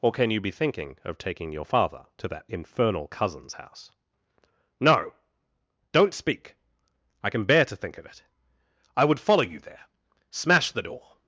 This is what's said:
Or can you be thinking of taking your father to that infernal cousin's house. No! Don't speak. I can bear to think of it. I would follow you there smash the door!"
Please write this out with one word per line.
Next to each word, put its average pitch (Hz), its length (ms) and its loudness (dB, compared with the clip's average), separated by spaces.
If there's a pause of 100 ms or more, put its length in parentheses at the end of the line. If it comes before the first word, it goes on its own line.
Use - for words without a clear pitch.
Or 120 100 4
can 120 200 0
you 107 100 0
be 98 100 -4
thinking 87 520 -6
of - 140 -8
taking 87 340 -8
your 76 140 -8
father 98 400 0 (120)
to - 100 -10
that 80 200 -12
infernal 90 600 -2
cousin's 73 480 -6
house. - 380 -20 (880)
No! 131 340 4 (800)
Don't 185 220 4
speak. - 420 -6 (680)
I 104 60 -2
can 107 160 -2
bear 139 200 4
to - 100 -8
think 90 220 -10
of - 80 -18
it. - 180 -20 (720)
I 139 100 4
would 151 140 2
follow 196 240 4
you 85 160 -6
there - 300 -20 (420)
smash - 400 2
the 101 120 -6
door!" - 340 -14 (100)